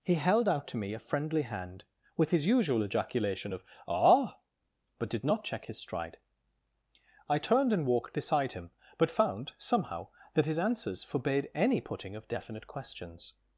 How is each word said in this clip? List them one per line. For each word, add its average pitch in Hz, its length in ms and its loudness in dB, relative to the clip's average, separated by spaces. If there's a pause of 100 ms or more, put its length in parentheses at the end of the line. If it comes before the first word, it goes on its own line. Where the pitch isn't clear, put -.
He 175 120 2
held 196 340 2
out 147 180 0
to - 100 -6
me 101 160 -2
a 113 60 -6
friendly 151 440 -2
hand, 95 400 -8 (340)
with 160 140 2
his 156 160 2
usual 160 360 4
ejaculation 104 680 -2
of 92 120 -6 (220)
"Ah!" 165 520 4 (600)
but 107 120 -4
did 117 160 -2
not 214 180 0
check - 220 -8
his 113 120 -8
stride. 82 400 -8 (1080)
I 147 100 0
turned 240 360 4
and 160 120 0
walked 123 280 0
beside - 400 0
him, 87 180 -10 (260)
but 165 140 2
found, 120 480 -2
somehow, 101 500 -2 (260)
that - 120 2
his 156 120 -2
answers 170 440 -2
forbade 139 500 -2
any 220 280 2
putting 101 340 -8
of 107 140 -12
definite - 400 -6
questions. - 680 -10 (240)